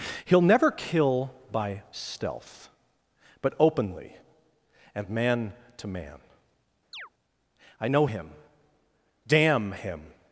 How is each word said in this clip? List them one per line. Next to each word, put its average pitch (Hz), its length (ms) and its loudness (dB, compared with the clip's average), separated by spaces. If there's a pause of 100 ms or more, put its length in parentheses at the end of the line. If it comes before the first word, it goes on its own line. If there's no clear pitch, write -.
(240)
He'll 180 160 6
never 240 300 6
kill 135 640 0 (180)
by 104 400 -4
stealth, - 760 -10 (720)
but 139 180 0
openly 104 580 2 (800)
and 104 140 -6
man 117 440 -2 (240)
to - 100 -12
man. 80 320 -10 (1600)
I 113 80 -4
know 143 180 4
him, 92 260 -6 (960)
damn 139 460 2
him. 78 400 -10 (180)